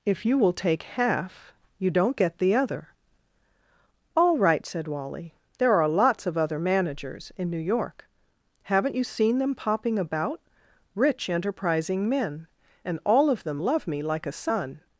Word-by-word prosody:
"If 200 +1 -1
you 255 +4 +4
will 195 -9 +4
take 170 -3 -1
half, 245 -6 -2 0.2
you 190 -1 0
don't 185 +10 +2
get 175 -3 +1
the 190 +3 +4
other." 265 +1 -1 1.3
"All 340 0 +5
right," 165 - +3
said 165 -3 -6
Wally. 150 +3 -8 0.2
"There 250 -3 +4
are 160 -6 +5
lots 215 +9 +3
of 175 -2 -3
other 155 -1 0
managers 170 -7 -2
in 180 -2 -3
New 170 -1 -4
York. 205 +9 -3 0.5
Haven't 200 +8 +1
you 255 - +1
seen 230 0 +1
them 270 0 0
popping 220 0 -1
about? 170 - -3 0.5
Rich, 260 0 +1
enterprising 185 +1 -1
men, 170 - -2 0.4
and 170 -3 -4
all 270 +8 +5
of 255 -6 0
them 150 -2 -5
love 275 - -1
me 145 -2 -3
like 155 +1 -3
a 140 - -4
son." 155 -6 -3
185 Hz, 165 wpm, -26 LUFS, 160-240 Hz, 1.3 s, All